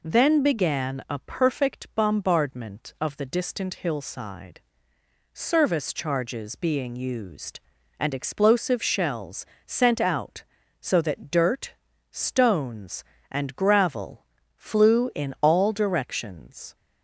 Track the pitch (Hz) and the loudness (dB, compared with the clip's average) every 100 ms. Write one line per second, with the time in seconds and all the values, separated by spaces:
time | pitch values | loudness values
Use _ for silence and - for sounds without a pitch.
0 | 160 220 277 311 277 226 175 139 131 135 | 2 4 4 4 2 2 0 0 -2 -6
1 | - 143 - - 254 - 180 - - - | -6 -8 -8 2 2 2 -2 -2 -8 -2
2 | 214 214 190 170 143 127 113 98 - _ | 0 0 2 0 0 -6 -10 -12 -18 _
3 | 156 143 135 175 180 - 185 - 175 151 | -6 -4 -6 -4 -6 -6 -8 -4 -4 -4
4 | - - 107 92 90 - _ _ _ _ | -6 -10 -10 -10 -14 -20 _ _ _ _
5 | _ _ _ - - 330 277 160 - - | _ _ _ -14 -2 2 2 0 -4 -6
6 | 156 135 120 117 107 - 170 147 123 120 | -2 -2 -2 -8 -8 -4 -2 -2 -4 -6
7 | 127 120 95 78 - - _ _ _ _ | -6 -6 -8 -12 -14 -16 _ _ _ _
8 | 151 135 - - 208 233 - 247 - - | -4 -4 -8 2 4 4 2 -2 0 -2
9 | 160 117 87 - - _ - - 247 233 | -2 -4 -8 -12 -16 _ -14 2 2 4
10 | 185 147 - - - _ _ _ - 180 | 2 0 -4 -14 -20 _ _ _ 0 2
11 | 156 - 143 170 170 262 - _ _ _ | 2 -4 0 2 2 0 -8 _ _ _
12 | _ - - - 247 180 131 110 95 - | _ -8 -2 4 4 4 -2 -8 -10 -14
13 | - _ _ 143 139 - 196 208 180 117 | -16 _ _ -4 -4 0 4 4 2 -2
14 | 92 - _ _ _ _ - 214 214 233 | -8 -12 _ _ _ _ -4 4 6 6
15 | 247 - 143 - 151 175 202 208 208 175 | 0 -4 -6 2 4 4 2 0 0 0
16 | 123 - 110 87 - - - _ _ _ | -2 -8 -8 -12 -16 -18 -20 _ _ _